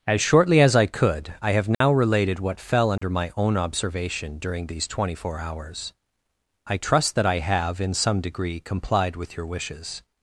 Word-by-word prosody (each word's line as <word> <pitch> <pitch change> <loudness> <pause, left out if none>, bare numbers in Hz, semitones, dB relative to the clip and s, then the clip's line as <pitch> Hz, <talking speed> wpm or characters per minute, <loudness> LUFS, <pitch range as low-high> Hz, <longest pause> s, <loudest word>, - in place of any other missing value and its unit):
As 105 0 +2
shortly 160 +6 +6
as 140 -3 +7
I 110 -3 +6
could 85 - -1
I 105 - -1
have 105 0 +1
now 130 +5 +3
related 110 -8 +2
what 95 0 -5
fell 115 -4 +2
under 95 -1 -3
my 90 -2 -3
own 105 0 0
observation 85 -2 -4
during 85 0 -6
these 80 0 -4
twenty 95 -5 -4
four 85 0 -8
hours... 80 0 -9 0.8
I 100 - 0
trust 150 - +2
that 110 -4 +2
I 90 -1 +1
have, 85 +1 -2
in 95 -1 -2
some 105 -1 +1
degree, 90 -1 -6
complied 95 -2 -2
with 85 - -10
your 85 -1 -8
wishes. 80 -4 -8
95 Hz, 190 wpm, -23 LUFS, 85-105 Hz, 0.8 s, as